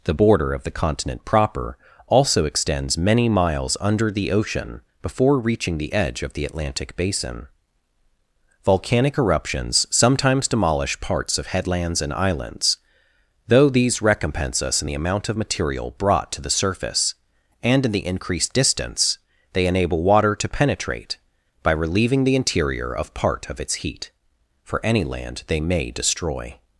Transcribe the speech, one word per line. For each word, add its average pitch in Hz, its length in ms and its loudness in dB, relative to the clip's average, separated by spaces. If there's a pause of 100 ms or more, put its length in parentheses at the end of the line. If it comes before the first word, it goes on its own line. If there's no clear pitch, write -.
The 90 80 0
border 78 400 4
of 67 100 -6
the 80 80 -6
continent 71 540 -4
proper 71 520 0 (300)
also 117 380 4
extends 71 520 -2
many 110 300 4
miles 82 540 0
under 107 300 0
the 98 200 -2
ocean 62 500 -2 (200)
before 135 380 2
reaching 113 380 -2
the 76 160 -4
edge 78 300 -2
of 69 100 -8
the 73 120 -4
Atlantic 73 500 -8
basin. 67 520 -4 (1160)
Volcanic 120 520 2
eruptions 73 760 0
sometimes 131 560 2
demolish 80 540 0
parts - 360 -2
of 73 100 -8
headlands 87 540 -2
and 73 120 -4
islands, 78 640 -2 (680)
though 135 220 6
these 123 320 2
recompense 82 640 0
us 64 180 -2
in 73 60 -6
the 71 100 -4
amount 90 340 -2
of 104 80 -4
material 67 640 -4
brought 98 340 2
to 73 100 -10
the 69 80 -8
surface, - 640 -2 (500)
and 131 220 2
in 110 60 0
the 98 140 -2
increased 90 460 -4
distance - 640 0 (360)
they 92 120 2
enable 87 380 2
water 104 320 6
to - 120 -6
penetrate 85 680 -2 (460)
by 82 80 2
relieving 107 540 2
the 131 100 2
interior 67 580 -2
of - 200 -6
part - 360 -2
of 69 120 -10
its - 140 -6
heat, - 360 -10 (500)
for - 220 -6
any 107 220 0
land 62 400 -8
they 78 160 -2
may 80 280 0
destroy." 64 680 -6 (220)